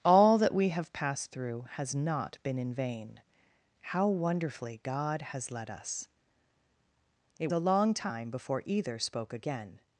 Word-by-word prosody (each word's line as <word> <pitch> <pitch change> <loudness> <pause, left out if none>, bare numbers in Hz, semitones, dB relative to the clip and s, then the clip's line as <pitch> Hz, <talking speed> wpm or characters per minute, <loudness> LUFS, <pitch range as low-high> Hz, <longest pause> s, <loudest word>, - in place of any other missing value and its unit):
"All 200 +6 +11
that 215 - +5
we 195 0 +4
have 175 -1 -4
passed 140 -2 -2
through 120 -2 -6
has 145 -2 -4
not 145 0 -2
been 135 -2 -2
in 125 -1 -3
vain. 120 -3 -5 0.6
How 185 +3 +1
wonderfully 170 - -1
God 150 +4 -2
has 135 -4 -6
led 115 -2 -7
us!" - - -6 1.3
It 160 0 -1
a 170 - +3
long 195 +5 +4
time 115 - -4
before 130 +2 -3
either 195 - -1
spoke 115 0 -3
again. 120 - -7
140 Hz, 150 wpm, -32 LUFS, 120-175 Hz, 1.3 s, All